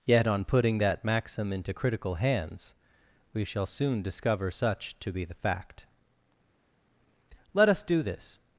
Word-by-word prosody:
Yet, 120 -2 +6
on 100 -3 +1
putting 115 -4 +3
that 100 +1 +1
maxim 110 -2 -1
into 95 0 -5
critical 110 -7 -2
hands, 95 -7 -1 0.6
we 110 -1 -1
shall 100 0 -3
soon 130 -2 0
discover 95 0 -1
such 90 - -2
to - - -5
be 95 -1 -4
the 85 - -13
fact. - - -4 1.7
Let 210 +2 +8
us 200 - +4
do 170 -2 +2
this. - - -7
110 Hz, 145 wpm, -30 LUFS, 95-125 Hz, 1.7 s, Let